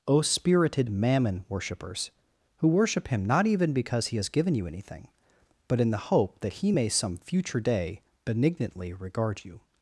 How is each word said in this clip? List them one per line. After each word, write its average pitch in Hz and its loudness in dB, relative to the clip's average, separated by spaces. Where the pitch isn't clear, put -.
O 147 4
spirited 160 2
Mammon 104 2
worshippers! - -8
who 160 4
worship 185 2
him 98 0
not 156 4
even 185 2
because 120 -2
he 120 -6
has 101 -2
given 165 0
you 101 -2
anything, 80 -12
but 120 2
in 117 4
the 107 -4
hope 123 2
that 101 -4
he 202 0
may 139 2
some 92 -2
future - -2
day 98 -2
benignantly 113 -2
regard 101 -4
you. - -18